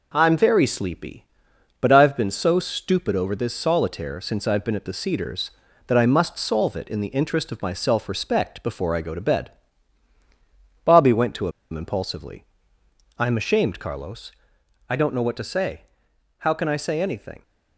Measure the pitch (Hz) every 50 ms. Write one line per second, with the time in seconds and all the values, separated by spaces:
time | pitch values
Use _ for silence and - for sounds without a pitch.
0 | _ _ - 147 160 165 165 156 226 220 226 202 143 - - - 101 92 82 -
1 | - 67 - - _ _ _ _ _ _ _ _ _ _ _ _ - 123 135 139
2 | 143 143 139 - 110 98 - - - 170 170 180 - - - - - - 185 180
3 | - - 98 92 92 95 104 98 123 120 - - - 165 170 170 120 92 - -
4 | 82 69 71 87 - - 113 101 - 120 104 104 - 117 107 101 _ - - -
5 | - 196 175 127 - - - - - - _ _ _ _ _ _ _ - 123 123
6 | 117 120 135 156 175 - - - - - 220 214 202 135 - 78 - - - 104
7 | 101 - - 135 156 - - 160 - - - - - 123 113 - - 135 117 110
8 | - - 95 - - _ 247 208 101 - - - - 117 - - 95 85 82 85
9 | 80 82 80 87 104 143 139 85 65 - _ _ _ _ _ _ _ _ _ _
10 | _ _ _ _ _ _ _ _ _ _ _ _ _ _ _ _ _ - 170 170
11 | 143 131 117 107 120 113 - - 104 87 - _ _ _ 80 78 85 - - 95
12 | 92 - - 78 71 62 50 - _ _ _ _ _ _ _ _ _ _ _ _
13 | _ _ _ - 117 123 120 110 - - 214 220 185 110 87 - - 90 73 67
14 | 71 85 113 - - - _ _ _ _ _ _ _ _ _ _ _ _ 123 135
15 | 151 147 127 127 120 120 117 - 104 - - 185 190 143 73 - _ _ _ _
16 | _ _ _ _ _ _ _ _ - 160 160 160 170 156 147 143 - - 156 156
17 | 185 196 135 101 _ - - - _ _ _ _ _ _ _